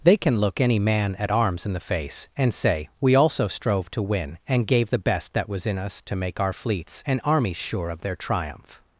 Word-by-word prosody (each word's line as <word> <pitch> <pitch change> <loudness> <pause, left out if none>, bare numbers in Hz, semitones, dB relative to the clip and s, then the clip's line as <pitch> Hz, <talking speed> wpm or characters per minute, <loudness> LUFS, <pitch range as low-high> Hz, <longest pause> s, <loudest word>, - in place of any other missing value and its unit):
They 180 +6 +8
can 135 - +1
look 105 -2 0
any 120 -4 +4
man 105 -2 +1
at 105 0 -3
arms 105 -4 +1
in 100 - -2
the 90 - -7
face, 80 -6 -1
and 130 -5 +2
say, 80 -9 +1
we 130 -2 +4
also 140 -5 +5
strove 95 -2 -2
to 105 - -3
win 90 -6 -3
and 125 -3 +2
gave 120 -2 +3
the 115 -6 -1
best - - 0
that - - -1
was 100 -2 -4
in 100 -3 -1
us 95 +1 -2
to - - -6
make 95 -1 -5
our 95 -1 0
fleets 95 -4 -4
and 135 -3 0
armies 135 - +1
sure 85 -2 -3
of 85 0 -8
their 95 -2 -4
triumph! - - -5
105 Hz, 235 wpm, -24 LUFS, 95-120 Hz, -, They